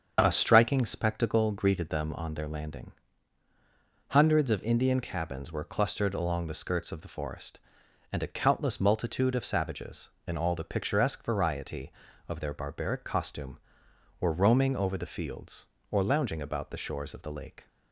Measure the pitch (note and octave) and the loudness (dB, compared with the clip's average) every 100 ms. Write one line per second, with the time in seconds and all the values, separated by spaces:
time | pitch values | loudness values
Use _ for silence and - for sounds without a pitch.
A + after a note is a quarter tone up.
0 | _ - E2+ - - A2+ A#2 C3+ A#2 - | _ 2 2 2 8 8 8 2 0 0
1 | A2 - A2+ A2+ A2 G2+ G2 F#2 E2 D#2 | 0 0 2 2 2 2 2 2 0 -2
2 | D#2 - E2 D2+ D2+ D2+ D2+ C#2+ - - | -2 -4 -4 -4 -4 -4 -6 -8 -12 -16
3 | _ _ _ _ _ _ _ _ _ _ | _ _ _ _ _ _ _ _ _ _
4 | _ C#3+ D#3 D#3 C3+ G#2 A2+ A#2 C3 B2+ | _ 4 6 4 4 0 2 2 2 0
5 | - F2+ D#2+ C2+ C#2 D#2+ - - G2+ - | -2 -6 -4 -6 -6 -6 -6 -2 -2 0
6 | G2+ E2 F2 E2+ E2 D#2 - F2+ - D#2+ | -2 0 0 0 -2 -4 -2 -2 -4 -10
7 | F#2+ - C#2+ - - - _ _ _ _ | -10 -8 -8 -8 -14 -16 _ _ _ _
8 | _ F2+ D#2 - C#3+ - C#3 - G2 A2 | _ -4 -4 0 0 2 -2 2 2 2
9 | A2+ - C3 B2 - F#2 D#2+ D2+ C#2+ D2 | -2 0 0 0 0 0 -2 -6 -8 -12
10 | - _ - E2 E2+ E2+ E2+ G#2+ - G2+ | -16 _ -6 -2 0 -2 -4 -4 0 2
11 | C3+ - - G#2 E2+ C#2+ C#2+ C#2+ C2+ - | 2 0 -2 0 0 0 -6 -8 -10 -16
12 | - - - D#2+ D2 C#2+ C#2+ D2 D#2+ C3 | -20 -20 -8 -4 -4 -4 -6 -4 -4 -4
13 | - F#2 - - C2+ C#2 _ _ _ _ | -2 -2 -2 -6 -10 -12 _ _ _ _
14 | _ _ F2 D#2+ G2+ B2+ C3+ C3+ F#2+ F#2 | _ _ -2 4 4 6 2 0 -2 -2
15 | E2+ - D#2 B1 E2+ - - _ _ G#2 | -6 -6 -6 -8 -10 -14 -14 _ _ 0
16 | G2 D3+ B2+ D#2+ D2 D2 C#2+ - - C#2+ | 2 0 0 -4 -2 -4 -4 -8 -6 -6
17 | C#2+ C#2+ D2+ D2 C#2 - - _ _ | -6 -8 -8 -8 -10 -16 -20 _ _